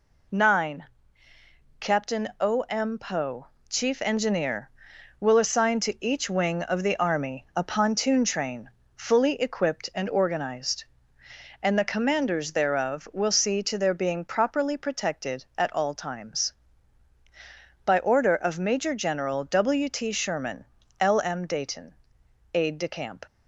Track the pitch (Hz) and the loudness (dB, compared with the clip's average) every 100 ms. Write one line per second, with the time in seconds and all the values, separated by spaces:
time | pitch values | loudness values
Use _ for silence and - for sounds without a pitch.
0 | _ _ _ 202 214 196 160 147 - _ | _ _ _ 2 4 4 2 -8 -14 _
1 | _ _ - - - _ _ _ - 208 | _ _ -20 -20 -20 _ _ _ 0 0
2 | 208 220 214 - 208 233 - 220 220 226 | 2 -4 -4 -2 0 0 0 -2 -2 -6
3 | - 180 139 123 - _ _ - 254 262 | -4 -4 -2 -6 -14 _ _ -2 -2 -2
4 | 202 220 220 190 139 107 - - - - | -2 0 0 0 0 -4 -8 -20 -20 -20
5 | - _ 214 226 214 240 226 226 208 - | -20 _ 4 6 4 2 2 2 -2 -4
6 | 220 285 - 185 170 170 - 180 196 - | -4 -2 -2 0 0 0 -2 -2 0 0
7 | 175 156 135 131 _ - 180 214 214 214 | 2 0 -2 -8 _ -6 -2 2 2 2
8 | 269 262 233 170 135 123 120 _ _ - | 2 2 2 0 -4 -6 -14 _ _ -16
9 | - 233 269 285 254 - 170 156 - 185 | 2 4 4 2 -4 2 0 0 -6 -6
10 | 190 196 185 165 135 127 131 - - _ | -2 2 2 0 -6 -6 -6 -6 -10 _
11 | _ _ - - - - 196 202 202 214 | _ _ -20 -20 -20 -4 0 2 0 0
12 | 240 302 262 165 151 160 147 139 131 147 | 0 0 0 -2 -2 0 2 2 -2 -4
13 | - 185 214 - 214 202 202 208 190 180 | -10 -2 0 2 2 0 -2 0 0 2
14 | 185 170 170 - 233 294 285 294 285 277 | 0 -2 -4 0 0 2 -2 -2 -4 -2
15 | 180 151 135 131 - - 180 - 147 147 | -4 -4 -6 -8 -8 -2 -2 0 -2 -4
16 | 151 120 110 - - _ _ _ _ _ | -10 -10 -8 -6 -6 _ _ _ _ _
17 | _ _ _ - - - - _ - 185 | _ _ _ -20 -20 -20 -20 _ 2 4
18 | - 254 233 165 175 165 190 262 320 254 | 6 4 4 2 0 -2 0 0 0 -2
19 | 175 147 139 135 143 190 214 285 285 - | -2 -2 -2 -2 2 2 2 0 -2 -4
20 | 226 208 - 160 127 104 - _ _ _ | -4 -4 -4 -4 -6 -8 -16 _ _ _
21 | 190 214 175 175 175 156 139 - 82 _ | 2 2 0 -4 -4 -4 -4 -10 -14 _
22 | _ _ _ _ _ 175 160 151 170 - | _ _ _ _ _ 0 0 -2 -8 -6
23 | 123 - - _ | -10 -12 -20 _